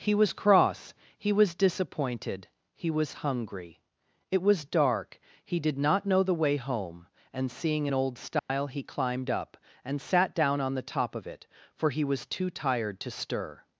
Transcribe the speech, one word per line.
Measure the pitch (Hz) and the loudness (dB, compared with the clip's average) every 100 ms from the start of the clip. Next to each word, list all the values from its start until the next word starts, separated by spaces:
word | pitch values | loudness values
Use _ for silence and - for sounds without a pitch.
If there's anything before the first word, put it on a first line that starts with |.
He | - | 2
was | 208 208 | 4 2
cross, | - 208 190 120 87 - - - | 4 6 6 6 0 -14 -20 -20
he | _ 202 | _ 0
was | 202 202 | 4 4
disappointed, | - 190 - 185 - 131 120 120 95 - _ _ | 4 2 2 -4 -2 -4 -4 -6 -8 -10 _ _
he | _ 165 | _ -2
was | 156 156 - | -2 -2 -2
hungry. | 147 127 110 95 87 82 _ _ _ _ _ | -2 -2 -4 -8 -12 -18 _ _ _ _ _
It | 190 | 0
was | 190 190 | 2 2
dark, | 143 170 139 107 - - _ - | 2 2 2 2 -4 -18 _ -20
he | _ 175 | _ 0
did | 151 135 | 0 2
not | 147 190 196 | 2 2 2
know | 190 | 2
the | 185 | 2
way | 165 151 143 | 2 2 0
home, | 123 117 90 87 85 _ _ | -2 -4 -4 -10 -20 _ _
and, | 127 131 | -4 -4
seeing | - 160 151 | -2 -2 0
an | 147 | 0
old | 135 135 123 | 0 -2 -4
stile, | - 151 - 139 143 | -6 -6 -2 -4 -4
he | 139 | -8
climbed | - - 127 127 123 | -8 -4 -2 -2 -2
up, | 104 - - _ - | -4 -4 -16 _ -16
and | 127 139 | -8 -8
sat | - 180 180 - | 0 2 2 0
down | 143 143 | 0 2
on | 131 | -2
the | 135 | -4
top | - 135 123 113 | -4 -4 -2 -4
of | |
it, | 90 78 - - - | -10 -14 -18 -20 -20
for | _ 156 | _ -2
he | 135 | 0
was | 139 135 - | -2 -2 -4
too | - 180 | -6 -6
tired | - 143 123 107 95 | -2 -2 0 -2 -6
to | 127 | -10
stir. | - - 117 85 76 _ | -10 -6 -6 -6 -12 _